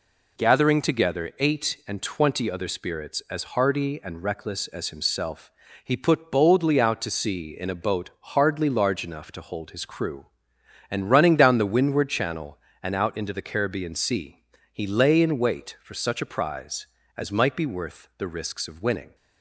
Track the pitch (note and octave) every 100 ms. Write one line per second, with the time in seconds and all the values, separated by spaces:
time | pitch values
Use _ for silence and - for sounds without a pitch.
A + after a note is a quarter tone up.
0 | _ _ _ - A2 C3 D3+ D3+ D3+ A#2
1 | F2+ E2+ E2 _ C#3+ D3+ - - - G2+
2 | - - D3 - A2 F#2 F2+ - F#2 D#2+
3 | D2 - - F#2 - - C3+ C#3 C#3 C#3+
4 | F#2 E2 G2 G#2 - G2 - E2 - D#2
5 | - - E2+ D#2+ - _ - - - B2
6 | - D#3+ - C3+ D#3+ F3+ D#3+ C#3+ A2+ A2
7 | A2 - A2 F#2 D#2 D2+ F#2 F2+ G#2 F#2
8 | F2 _ - - D3+ D3+ D3+ A#2 G2 F#2+
9 | F2 D#2 - - - E2+ D#2 F2 - -
10 | G2+ C#2 - _ _ _ _ - _ G2
11 | G2 C3 E3+ D3+ C3+ A#2+ G#2 A2+ C#3 C#3+
12 | C#3 - F2+ D#2+ D2+ - _ _ F#2 F#2+
13 | G#2+ A2 G2+ F#2+ - G#2+ G2+ G2 F2 D#2+
14 | - A2 C#2 _ _ _ _ - G2+ G#2
15 | C#3 D#3+ E3 C#3 A#2+ D2 - - - F#2
16 | - A#2+ - - D#2 C#2 C#2 - - _
17 | _ - F2+ G2+ C3+ - D3+ F2+ E2 -
18 | _ _ F#2+ E2 D#2 - - D#2+ A2 F#2+
19 | - _ _ _